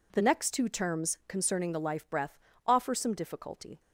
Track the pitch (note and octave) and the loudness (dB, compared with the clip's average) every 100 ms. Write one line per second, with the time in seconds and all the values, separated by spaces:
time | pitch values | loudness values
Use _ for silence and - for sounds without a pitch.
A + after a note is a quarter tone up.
0 | _ - G#3+ - - - A#3 - F3+ D#3+ | _ 2 4 4 0 0 -2 0 -2 0
1 | D#3+ - - G3 F3+ F#3 F3 D#3+ D#3 D3+ | -2 -6 -6 -2 0 0 0 -2 -2 -4
2 | - D#3 C#3+ - _ _ - B3 - B3 | -4 -4 -4 -8 _ _ 4 4 4 -2
3 | A#3+ G3+ E3 - - - - - _ | -2 -4 -6 -8 -10 -12 -14 -18 _